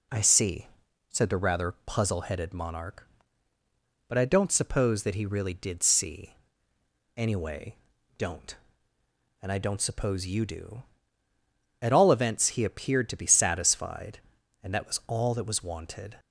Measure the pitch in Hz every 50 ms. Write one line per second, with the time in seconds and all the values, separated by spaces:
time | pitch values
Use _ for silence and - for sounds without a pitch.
0 | _ _ - 110 101 - - - 113 98 80 - - - - _ _ _ _ _
1 | _ _ - - 123 92 101 90 98 92 87 87 87 87 - _ _ - - -
2 | 104 95 90 87 - - 101 87 82 82 - 87 85 82 82 82 82 92 - -
3 | - _ _ _ _ _ _ _ _ _ _ _ _ _ _ _ _ _ _ _
4 | _ _ 117 123 127 131 - 196 202 170 - - - - - 143 127 120 110 104
5 | - 107 92 107 107 98 101 101 98 95 90 92 - 98 90 85 - - - -
6 | - 82 76 - - - - _ _ _ _ _ _ _ _ _ _ _ _ _
7 | _ _ _ 117 113 110 107 92 80 78 76 73 - - - _ _ _ _ _
8 | _ _ _ - 107 87 80 76 - - - - _ _ _ _ _ _ _ _
9 | _ _ _ _ _ _ _ _ - 95 98 101 101 101 101 101 - - - -
10 | - 104 98 92 92 90 95 107 113 101 85 87 85 - 107 120 - _ _ _
11 | _ _ _ _ _ _ _ _ _ _ _ _ _ _ _ _ - 117 127 160
12 | 196 185 135 117 127 113 107 - - - - 127 110 95 - - - - 131 131
13 | 120 - - - 87 - - - 107 90 85 87 87 - - - 90 87 80 -
14 | 90 - - - _ - _ _ _ _ _ _ - 95 95 104 - - - -
15 | - - 117 113 120 123 120 120 101 110 107 - - 87 85 80 82 80 - -
16 | 101 104 110 - _ _